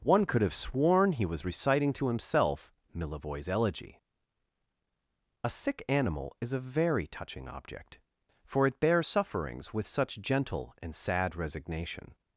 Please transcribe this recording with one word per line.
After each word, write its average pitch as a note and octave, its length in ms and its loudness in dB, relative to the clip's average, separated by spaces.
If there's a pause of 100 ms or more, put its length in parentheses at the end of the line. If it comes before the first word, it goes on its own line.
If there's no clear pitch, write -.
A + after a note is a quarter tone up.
One F#3 220 6
could A#2 160 2
have F#2+ 120 4
sworn F3+ 580 4
he A#2 160 0
was E2 180 -4
reciting C#3 480 2
to C3+ 140 -2
himself A#2 680 0 (180)
Millevoye's D2+ 560 -6
elegy. G2 540 -2 (1400)
A A#2+ 60 0
sick - 380 -4
animal F2+ 540 0
is A#2+ 120 -2
a C3+ 60 -2
very C3 460 0
touching - 420 -10
object, - 520 -14 (440)
for C3+ 220 2
it C3+ 140 0
bears E3 280 4
sufferings D2+ 680 -2
with A2 140 -2
such - 340 -2
gentle G2 600 -2
and E2 100 -8
sad F#2 420 -2
resignation. D#2+ 800 -6 (220)